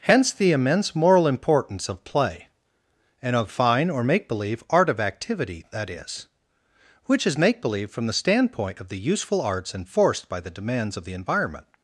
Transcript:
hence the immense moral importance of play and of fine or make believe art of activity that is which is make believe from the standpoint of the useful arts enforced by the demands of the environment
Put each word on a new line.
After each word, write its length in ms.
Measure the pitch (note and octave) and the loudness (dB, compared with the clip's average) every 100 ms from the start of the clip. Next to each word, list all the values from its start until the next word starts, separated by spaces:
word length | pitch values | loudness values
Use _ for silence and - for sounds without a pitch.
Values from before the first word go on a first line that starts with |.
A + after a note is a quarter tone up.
hence 300 | - D3 C4 | 4 4 4
the 200 | - F#3+ | 2 2
immense 440 | D3 B2+ F3+ G3+ | 4 2 0 0
moral 320 | D#3+ E3 F#3 D#3 | 2 6 6 4
importance 600 | B2+ - D3 - G2 - | 0 2 2 2 -8 -8
of 160 | F#2+ | -10
play 440 | - D3 A#2+ E2 - _ _ _ _ _ _ _ | -4 0 0 -4 -20 _ _ _ _ _ _ _
and 140 | B2+ | -2
of 160 | B2 G#2+ | -2 -2
fine 380 | - B2 A#2+ F3 | 2 4 4 2
or 140 | C#3 | 0
make 240 | A#2+ E3+ - | 2 0 0
believe 360 | A2 G#2 A2+ - | -4 -4 -6 0
art 180 | E3+ F3 | 2 2
of 120 | A#2 | 0
activity 680 | G#2 - - G#3+ G#2+ E2 - | -4 -4 -8 -6 -6 -8 -12
that 180 | A2 G2+ | -10 -8
is 380 | E2+ - - - _ _ _ _ _ _ _ | -10 -12 -16 -16 _ _ _ _ _ _ _
which 240 | - C4+ G3 | -2 0 0
is 100 | C#3+ | 2
make 240 | F3+ A#3+ | 2 2
believe 300 | A#2+ G#2 G#2 | -4 -4 -6
from 160 | - A2+ | -6 -4
the 60 | |
standpoint 680 | - - A3 B3 - G2 G2+ | -2 0 2 0 -2 -6 -8
of 80 | F#2 | -12
the 100 | G2+ | -6
useful 440 | A2 G3+ - F#3+ | -4 -4 -2 -2
arts 340 | A#2 F#2 - G2 | -2 -4 -6 -10
enforced 540 | F2 - D3 A2+ - | -4 2 2 2 -6
by 100 | F2+ | -8
the 100 | F2 | -8
demands 460 | E2+ G#2+ B2 G#2+ G2 | -8 -4 -4 -4 -6
of 80 | |
the 80 | F2 | -10
environment 540 | F#2 F#2 D3+ G#2 D2+ _ _ | -10 -4 -4 -4 -8 _ _